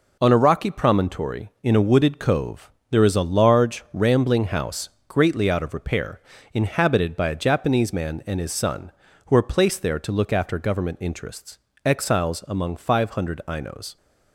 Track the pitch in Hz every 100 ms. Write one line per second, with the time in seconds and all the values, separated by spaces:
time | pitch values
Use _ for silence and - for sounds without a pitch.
0 | _ _ 123 120 139 170 202 - 131 101
1 | 92 - 71 62 104 _ 123 110 101 131
2 | 147 143 - 82 62 53 - _ _ 117
3 | 107 95 87 98 110 120 120 - - 95
4 | 110 127 123 120 101 87 60 - - _
5 | _ 131 165 120 101 87 - 80 - 110
6 | 57 - _ - _ 120 110 - 170 120
7 | 85 82 85 78 127 147 147 127 113 87
8 | 78 80 - 95 82 - 95 55 92 _
9 | _ _ - 127 113 - 190 - 90 78
10 | - 101 101 101 87 90 104 98 87 85
11 | 90 82 - - - - _ _ 135 139
12 | - 101 85 85 - 98 87 85 - 117
13 | 113 - 85 80 - 80 57 50 - -
14 | _ _ _